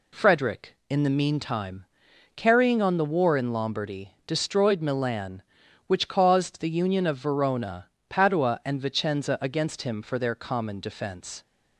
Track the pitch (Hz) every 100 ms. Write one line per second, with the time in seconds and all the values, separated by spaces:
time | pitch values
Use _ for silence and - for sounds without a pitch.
0 | _ - 214 165 127 95 - _ _ 143
1 | 143 139 143 147 - 117 98 95 - _
2 | _ _ _ - 226 233 247 233 196 175
3 | 151 165 180 143 123 117 110 107 101 98
4 | 98 _ - 160 - 202 202 190 156 135
5 | 131 110 95 95 _ _ _ _ _ 185
6 | - - 185 185 175 - 165 165 185 190
7 | 175 135 147 143 139 127 101 90 - _
8 | _ - 196 185 127 117 - 139 135 -
9 | 160 147 139 131 135 151 156 - 131 107
10 | - 127 120 113 - 123 110 101 107 -
11 | 107 92 - - _ _ _